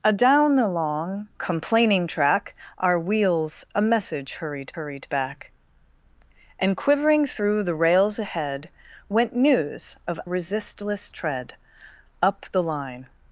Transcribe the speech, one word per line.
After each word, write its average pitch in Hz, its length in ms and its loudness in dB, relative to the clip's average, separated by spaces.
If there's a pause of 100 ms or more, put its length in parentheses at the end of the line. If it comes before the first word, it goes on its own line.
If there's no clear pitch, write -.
Adown 269 520 4
the 247 120 4
long, 170 600 -2 (100)
complaining 190 680 0
track, 156 480 0 (240)
Our 180 200 2
wheels 175 760 0
a 208 80 2
message 202 540 -2
hurried 143 360 -8
hurried 143 360 -10
back; 139 440 -6 (1040)
And 190 160 0
quivering 294 500 4
through 208 380 0
the 175 100 -2
rails 180 460 4
ahead, 147 500 -6 (380)
Went 220 260 0
news 220 640 2 (140)
of 170 140 -4
resistless 202 840 -4
tread, 131 460 -6 (680)
Up 196 300 0
the 185 100 2
line. 139 460 -6 (240)